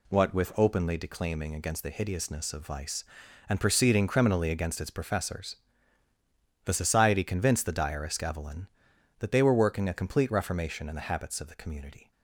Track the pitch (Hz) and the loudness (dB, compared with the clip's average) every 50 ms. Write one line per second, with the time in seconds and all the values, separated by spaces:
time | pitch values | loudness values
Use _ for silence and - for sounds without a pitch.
0 | _ _ 98 98 95 90 - 92 87 - - - 107 107 - 95 87 82 85 80 | _ _ 4 4 4 4 4 0 0 0 4 4 4 4 4 2 0 0 -2 -2
1 | - - - - 90 85 82 78 76 78 78 78 78 80 80 - - 73 - - | -6 -10 -6 -4 -4 -2 -2 -4 -4 -6 -6 -6 -4 -4 -6 -4 -6 -8 -4 -4
2 | 107 104 95 82 - - 76 76 - - - 76 76 - 73 69 71 - - - | -4 -4 -2 -4 -4 -6 -6 -6 -6 -8 -8 -10 -8 -8 -8 -8 -6 -8 -8 -8
3 | - _ - - - - - - - - 104 95 - 104 - - 131 123 110 101 | -10 _ -20 -20 -20 -20 -20 -20 -4 -4 -2 2 2 2 4 6 6 6 6 6
4 | 101 92 - 135 123 107 95 87 82 80 82 82 85 85 82 - 78 - _ - | 4 4 2 2 4 4 2 2 0 0 -2 -2 -2 -4 -4 -6 -8 -8 _ -10
5 | 80 - 104 95 - - - - - - - _ _ _ _ _ _ _ _ _ | -6 -4 -4 -4 -4 -6 -10 -10 -12 -14 -16 _ _ _ _ _ _ _ _ _
6 | _ _ _ _ _ _ _ _ _ _ _ _ _ - 92 - 90 - - 113 | _ _ _ _ _ _ _ _ _ _ _ _ _ -2 -2 0 0 2 4 6
7 | 110 107 101 95 90 - 92 90 101 135 123 - - - 80 - 78 73 76 73 | 6 6 6 2 0 0 -2 2 2 2 2 2 0 -2 -2 -2 -2 -2 -4 -6
8 | 76 80 - - - 80 78 78 73 73 73 82 95 - _ _ _ _ _ _ | -6 -6 -6 -6 -4 -6 -6 -8 -10 -10 -12 -12 -14 -14 _ _ _ _ _ _
9 | _ _ _ _ - 104 - 131 135 135 127 117 110 104 - - 101 95 87 - | _ _ _ _ -4 2 4 4 6 6 6 6 4 4 2 0 -2 -2 -2 -2
10 | 95 92 - 143 139 127 110 101 - - 92 87 82 78 - - 78 76 78 76 | -6 0 2 0 2 2 0 -2 0 0 -2 -2 -2 -4 -6 -8 -8 -8 -8 -8
11 | - - 87 78 76 71 - - 76 76 - - - 82 78 73 69 71 - - | -6 -4 -4 -4 -4 -8 -10 -10 -10 -12 -16 -14 -12 -10 -10 -10 -12 -14 -16 -18
12 | _ _ _ _ | _ _ _ _